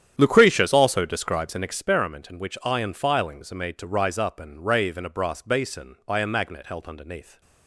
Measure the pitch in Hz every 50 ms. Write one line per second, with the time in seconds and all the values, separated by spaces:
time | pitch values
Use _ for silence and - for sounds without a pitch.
0 | _ _ _ - 139 139 - 226 233 190 - - 95 - - 143 139 123 - 98
1 | 87 78 85 - - - 92 80 80 - - 92 95 92 - - - - 196 170
2 | 107 82 76 71 73 - 90 87 95 95 - - - 127 127 123 113 101 - -
3 | - 143 143 135 98 78 73 71 - - 95 92 90 87 85 - - 87 98 101
4 | 98 95 85 107 110 92 - - 80 76 73 73 85 104 117 113 104 90 80 90
5 | 90 85 80 95 92 85 78 - - 107 123 135 131 - - - 67 65 65 _
6 | _ - 104 107 107 107 113 113 95 - 90 71 - - 92 85 - 87 80 76
7 | 78 82 87 78 - - - _ _ _ _ _ _